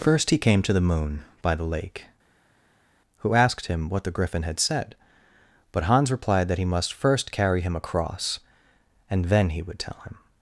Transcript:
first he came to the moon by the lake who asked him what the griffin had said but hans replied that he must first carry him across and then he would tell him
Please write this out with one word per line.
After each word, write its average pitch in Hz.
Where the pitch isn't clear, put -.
first 156
he 156
came 101
to 107
the 95
moon 78
by 82
the 82
lake 80
who 110
asked 123
him 82
what 95
the 92
griffin 87
had 80
said -
but 87
hans 123
replied 95
that 90
he 95
must 87
first -
carry 92
him 85
across -
and 92
then 98
he 80
would -
tell -
him -